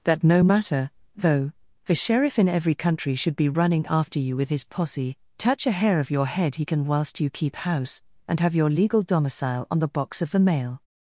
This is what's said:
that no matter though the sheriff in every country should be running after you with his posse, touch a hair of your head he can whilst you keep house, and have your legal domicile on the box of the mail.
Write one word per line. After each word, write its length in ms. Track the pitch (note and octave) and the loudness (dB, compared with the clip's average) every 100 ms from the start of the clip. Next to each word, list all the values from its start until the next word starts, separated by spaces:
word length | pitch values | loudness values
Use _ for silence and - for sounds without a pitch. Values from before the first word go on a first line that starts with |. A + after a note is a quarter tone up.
that 200 | - D#3+ | 0 2
no 200 | D#3+ F3 | 4 6
matter 480 | F3+ G3+ - C#3 C3+ - - - | 6 4 0 -2 -4 -10 -20 -2
though 360 | E3 C#3+ C#3 - - _ - | 0 2 -2 -8 -20 _ -2
the 100 | E3+ | -2
sheriff 420 | - A#3 C#4+ - | 2 0 2 2
in 100 | F#3 | 2
every 260 | F3 E3 | 2 0
country 420 | D3+ E3+ D#3+ C#3 C3 | 0 -2 -2 -2 -2
should 200 | - C#3+ | -2 0
be 120 | D3 | 0
running 380 | D3+ E3+ D#3+ - | 2 2 0 0
after 300 | D#3+ D#3 D3+ | -2 0 -2
you 160 | C3 B2+ | -2 -2
with 140 | C3+ | -2
his 140 | D3 | -4
posse, 520 | - - E3 - C3 - _ - | -4 -4 -4 -4 -6 -8 _ -4
touch 280 | A#3 C4+ C4+ | -2 0 -2
a 60 | |
hair 280 | F3+ G#3+ E3+ | 0 2 2
of 100 | C3+ | 0
your 160 | C#3+ C3+ | -2 -2
head 300 | F3+ D#3+ D#3 | 0 -2 -2
he 100 | |
can 220 | D3+ D3+ C#3+ | -2 -2 0
whilst 340 | D3 D3+ - | -2 -2 -4
you 100 | C#3+ | -4
keep 260 | - D3 - | -2 -6 -4
house, 460 | F3+ D#3 B2+ - - - - | -4 -2 -4 -8 -10 -20 -4
and 120 | D#3+ | 0
have 160 | E3+ | 2
your 140 | E3 D3+ | 2 2
legal 340 | D3+ G#3 A3 | 2 2 0
domicile 640 | F#3 F3 C#3+ - C3+ B2 - | 2 0 0 -2 -4 -4 -2
on 80 | E3 | -2
the 80 | D3+ | -2
box 340 | D3 C3+ - | -4 -4 -4
of 120 | D#3+ | -2
the 80 | G3 | 2
mail. 400 | F#3+ D3+ B2 B2+ _ _ | 2 2 -2 -8 _ _